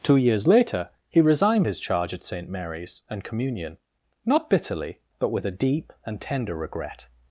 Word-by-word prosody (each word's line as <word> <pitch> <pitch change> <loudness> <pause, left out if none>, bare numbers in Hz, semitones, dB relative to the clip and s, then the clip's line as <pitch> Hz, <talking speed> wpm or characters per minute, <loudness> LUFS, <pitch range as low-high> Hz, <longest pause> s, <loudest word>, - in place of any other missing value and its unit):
Two 140 -2 +6
years 120 -6 +3
later 180 - +5 0.2
he 165 - +6
resigned 190 +6 +5
his - - -2
charge 85 0 -1
at 90 - -8
Saint 90 -1 -4
Mary's 85 -2 -7
and 105 -2 -6
communion, 110 -9 -5 0.5
not - - +2
bitterly, - - -1 0.2
but - - 0
with - - -3
a 95 -2 -4
deep 135 +7 0
and 110 -2 -7
tender 120 -11 -3
regret. 80 -5 -8
110 Hz, 170 wpm, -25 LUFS, 90-140 Hz, 0.5 s, Two